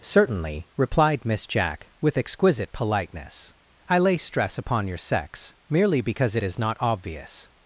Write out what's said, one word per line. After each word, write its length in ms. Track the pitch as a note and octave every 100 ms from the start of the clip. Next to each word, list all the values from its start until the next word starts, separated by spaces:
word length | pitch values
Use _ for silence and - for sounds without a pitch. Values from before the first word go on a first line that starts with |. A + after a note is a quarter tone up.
"Certainly," 640 | - G3 G3+ G2 D#2+ D2+ - -
replied 480 | C3 - D#3 D3
Miss 200 | A2+ A2
Jack, 440 | - A2+ F2 D2+ - _
with 180 | D3+ C3+
exquisite 540 | - - F#3+ A#2 F#2+
politeness. 800 | - A2 G#2 F2+ E2 C#2 - - _ _ _ -
"I 100 | F3+
lay 180 | F#3+ F3+
stress 400 | - - G2+ -
upon 300 | - A#2 G2
your 80 |
sex, 600 | F2 - G#2 D2 - - - _
merely 300 | D3+ G3+ D3
because 380 | A#2 G#2 B2
it 80 | A2
is 160 | G2 F2+
not 180 | A2 A2+
obvious." 720 | A#2+ G#2+ F#2 D2+ - - - _